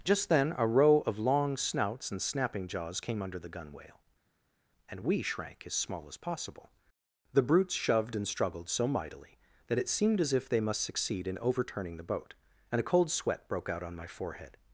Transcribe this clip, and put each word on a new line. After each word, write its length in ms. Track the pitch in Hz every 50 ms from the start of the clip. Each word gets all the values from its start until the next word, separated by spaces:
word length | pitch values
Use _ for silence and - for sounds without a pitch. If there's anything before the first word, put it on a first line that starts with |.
| _
Just 260 | - 202 196 - -
then 260 | 170 143 135 156 165
a 80 | - 117
row 380 | 113 113 131 147 151 151 151 -
of 140 | - 101 104
long 380 | 110 123 139 143 143 143 139
snouts 520 | - - - - 147 110 101 113 135 - -
and 100 | 101 92
snapping 480 | - - - 139 131 117 - 101 92
jaws 320 | 87 101 92 85 82 92 -
came 220 | - - 113 107
under 160 | 98 95 90
the 140 | 87 82 85
gunwale, 500 | 82 92 80 73 71 67 73 76 - _ _ _ _ _ _ _ _ _ _ _ _ _ _ _ _ _ _ -
and 120 | 104 95
we 220 | 98 143 208 -
shrank 420 | 90 - - - 80 82 - _ -
as 80 | - -
small 340 | - - - 98 82 73
as 100 | 73 -
possible. 520 | - - - 170 - - - 73 - - _ _ _ _ _ _ _ _ _ _ _ _ _ -
The 100 | 135 123
brutes 320 | 117 156 185 190 185 -
shoved 400 | - - - 117 113 110 120 113
and 100 | 107 101
struggled 440 | - - - 113 92 85 85 87 -
so 180 | - - 117
mightily 500 | 135 139 104 80 76 - 71 67 - _ _ _ _ _ _ _
that 120 | _ 117 120
it 100 | 120 -
seemed 320 | - - 208 220 220 196
as 100 | 165 139
if 160 | 135 127 -
they 140 | - 123 113
must 220 | 110 107 104 - -
succeed 440 | - - - - - 113 92 87
in 100 | 92 92 95
overturning 580 | 113 123 127 127 120 - - 107 95 87 85
the 60 | 82 85
boat, 320 | 92 107 87 - _ - _ _ _ _ _ _ _
and 80 | - 117
a 60 | 117
cold 260 | - - 180 175 156
sweat 380 | - - - 123 95 - _ _
broke 200 | 104 90 - -
out 140 | 87 85 87
on 140 | 85 87
my 100 | 82 82
forehead. 500 | 85 - - 98 85 80 - 82 - - _ _ _